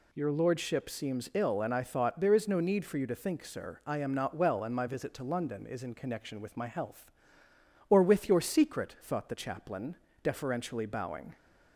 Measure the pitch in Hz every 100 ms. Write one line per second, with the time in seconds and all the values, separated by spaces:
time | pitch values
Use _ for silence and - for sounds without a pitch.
0 | _ - 147 147 170 170 - 147 - -
1 | 139 127 120 196 180 104 110 123 127 135
2 | 120 - 196 214 214 185 170 202 - 151
3 | 127 120 196 165 - - 87 - - 147
4 | 139 135 135 160 175 110 107 123 123 131
5 | - - 127 180 160 101 104 123 127 113
6 | 131 110 - 107 104 - 120 170 127 -
7 | - _ _ - _ _ _ _ _ 196
8 | 180 208 - 175 - - 302 139 95 -
9 | - 113 - 120 - 101 - 95 127 180
10 | _ _ - - 139 120 - 120 107 110
11 | 90 85 - - _ _ _